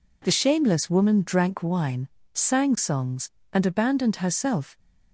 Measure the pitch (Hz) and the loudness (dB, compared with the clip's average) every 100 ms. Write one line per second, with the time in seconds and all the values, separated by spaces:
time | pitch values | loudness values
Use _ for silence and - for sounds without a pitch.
0 | _ _ - - 262 320 269 160 - 175 | _ _ -2 0 2 2 2 2 2 2
1 | 202 214 175 180 180 190 170 180 147 127 | 4 2 2 0 0 -2 -4 -2 -2 -4
2 | 135 - - - - 262 277 247 - 139 | -8 -14 -14 -6 -2 0 0 0 -2 -2
3 | 127 127 - _ _ 196 185 180 233 277 | -4 -6 -10 _ _ -2 0 0 0 0
4 | 247 - 180 - 277 190 143 - _ _ | 0 0 -4 -2 -2 -2 -4 -16 _ _
5 | _ | _